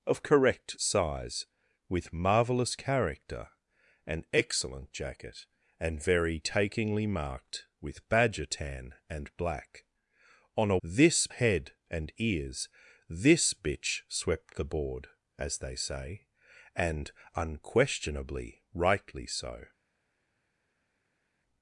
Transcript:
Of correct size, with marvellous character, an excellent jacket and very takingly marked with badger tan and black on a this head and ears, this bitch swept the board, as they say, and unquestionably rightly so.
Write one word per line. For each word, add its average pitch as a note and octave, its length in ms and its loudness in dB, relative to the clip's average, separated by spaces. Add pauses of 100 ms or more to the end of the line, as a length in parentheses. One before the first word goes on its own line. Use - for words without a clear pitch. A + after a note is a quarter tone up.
Of - 180 2
correct C3 540 4
size, C#2+ 680 0 (420)
with F2 240 -2
marvellous A2+ 640 2
character, D#2+ 720 -4 (580)
an D#2+ 260 -4
excellent C2+ 600 -2
jacket - 540 -10 (340)
and E2 220 -2
very E2 360 4
takingly G#2+ 680 0
marked D2 600 -6 (140)
with - 280 -12
badger A2 360 2
tan C2+ 500 -8 (140)
and D2 280 -10
black - 480 -6 (720)
on G#2+ 140 2
a F#2+ 100 4
this B2 460 4
head G2 440 0 (180)
and D#2 260 -4
ears, D#2 520 -2 (400)
this A#2+ 460 4
bitch - 540 -4
swept - 460 -4
the - 100 -4
board, C#2 440 -6 (280)
as C#2 220 -6
they C2 160 -10
say, C#2 520 -8 (500)
and D#2+ 340 -2 (240)
unquestionably C#2+ 1300 -2 (100)
rightly E2+ 540 0
so. - 400 -10 (2000)